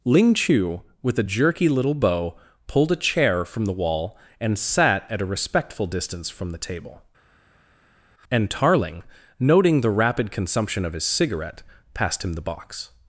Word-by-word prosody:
Ling 190 Hz, -, +6 dB
Chu 90 Hz, -, +1 dB, 0.2 s
with 125 Hz, -2 st, 0 dB
a -, -, +3 dB
jerky 145 Hz, -, +2 dB
little 140 Hz, 0 st, +1 dB
bow 85 Hz, -, 0 dB, 0.3 s
pulled 145 Hz, +4 st, +2 dB
a 180 Hz, -, +3 dB
chair 140 Hz, -, +2 dB
from 110 Hz, +5 st, -5 dB
the 95 Hz, -, -1 dB
wall 80 Hz, -3 st, -3 dB, 0.2 s
and 110 Hz, -3 st, -1 dB
sat 100 Hz, -2 st, +3 dB
at 105 Hz, -2 st, -4 dB
a 100 Hz, -, -2 dB
respectful 100 Hz, +1 st, -2 dB
distance 90 Hz, -2 st, -6 dB
from 90 Hz, -3 st, -9 dB
the 85 Hz, -, -10 dB
table, 85 Hz, -2 st, -10 dB, 1.3 s
and 115 Hz, -5 st, +1 dB
Tarling, -, -, +1 dB, 0.4 s
noting 160 Hz, +3 st, +6 dB
the 115 Hz, -3 st, +2 dB
rapid 115 Hz, +1 st, +1 dB
consumption 100 Hz, 0 st, -2 dB
of 85 Hz, -, -5 dB
his 80 Hz, -3 st, -3 dB
cigarette, -, -, -1 dB, 0.3 s
passed -, -, -2 dB
him 90 Hz, -4 st, -5 dB
the 85 Hz, -, -8 dB
box. -, -, -9 dB
105 Hz, 160 wpm, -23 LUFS, 90-130 Hz, 1.3 s, Ling